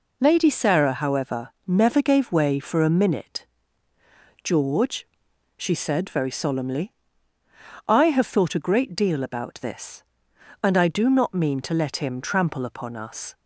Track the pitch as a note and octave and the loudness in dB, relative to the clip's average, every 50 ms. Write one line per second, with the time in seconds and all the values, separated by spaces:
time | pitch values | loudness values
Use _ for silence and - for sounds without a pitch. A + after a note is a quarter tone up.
0 | _ _ _ _ B3 D4 E4+ E4 - D4+ - - - G#3+ F#3 D#3+ D3 C3+ B2+ A#2 | _ _ _ _ 2 4 4 6 4 2 2 2 2 2 4 4 4 2 0 -2
1 | D3+ C#3+ C#3 C3+ C3 - B2+ A#2 A#2+ - _ _ _ - F3+ F#3+ A3 A#3 - D4 | -2 -2 0 -2 -2 -2 -6 -8 -8 -10 _ _ _ 0 2 4 4 4 2 2
2 | C#4 - C#4 C#4 B3 - - D#3+ D3+ C#3+ C#3 C#3 - - - E3 D#3 D#3+ E3 F3+ | 2 4 2 2 2 2 0 2 2 2 0 -2 -4 -2 0 2 2 4 4 4
3 | G3+ F#3+ D3 G#2 - _ _ - - _ _ _ _ _ _ _ _ _ _ _ | 2 2 0 -2 -6 _ _ -16 -16 _ _ _ _ _ _ _ _ _ _ _
4 | _ _ _ _ _ _ _ _ _ - F3+ D#3 C#3 C#3 C#3 F3 B3 C4 - - | _ _ _ _ _ _ _ _ _ 0 0 2 2 2 0 0 0 -2 -2 -14
5 | - _ _ _ _ _ _ _ _ _ _ _ - - F3 - - - C#3+ C#3+ | -14 _ _ _ _ _ _ _ _ _ _ _ -4 -2 -2 -2 -2 -2 -2 -2
6 | A2 - - D3 C3 C3+ - - - D3+ C3+ C3 B2+ C3 C3 C#3 F#3 - _ _ | -2 -2 -2 -2 -2 -2 -4 -4 -4 -2 -2 -2 -4 -4 -4 -4 -6 -8 _ _
7 | _ _ _ _ _ _ _ _ _ _ _ - - - - - _ - G#3+ B3 | _ _ _ _ _ _ _ _ _ _ _ -20 -20 -20 -20 -12 _ 2 4 4
8 | D#4 E4 C#4+ B3+ A#3 - - A3 F#3 D#3 - D#3 - - F#3+ A#3+ C4+ - F3 - | 4 4 4 2 0 2 2 0 0 2 -2 -4 -2 0 0 0 0 -2 -2 -2
9 | G#3 F#3+ D#3+ C3+ C3 - - A#2+ A#2+ - _ - - A#2 - - - - - - | 0 0 0 -2 -4 -6 -6 -8 -8 -10 _ -10 -10 -10 -10 -10 -16 -18 -18 -20
10 | _ _ _ _ _ _ _ _ - - - _ - G3 F#3 F#3 F3 F3 - - | _ _ _ _ _ _ _ _ -20 -20 -10 _ 0 2 2 4 2 2 0 0
11 | A3 C4 C4+ C4 B3 - - F3+ D#3+ D3 C#3 C3+ - - E3 D#3+ D#3 C#3 - - | 2 2 4 2 2 0 0 -2 0 0 -2 -4 -4 -4 -2 -2 -2 -4 -4 -6
12 | D3+ C3 B2+ B2+ - - - F#3+ F3+ D#3+ - C3+ B2+ A#2 _ - B2+ A#2 A#2 A2 | -6 -6 -6 -8 -8 -2 0 0 0 0 -2 -4 -8 -8 _ -10 -12 -10 -10 -10
13 | G#2+ A#2 - - - - - _ _ | -12 -12 -12 -16 -16 -16 -18 _ _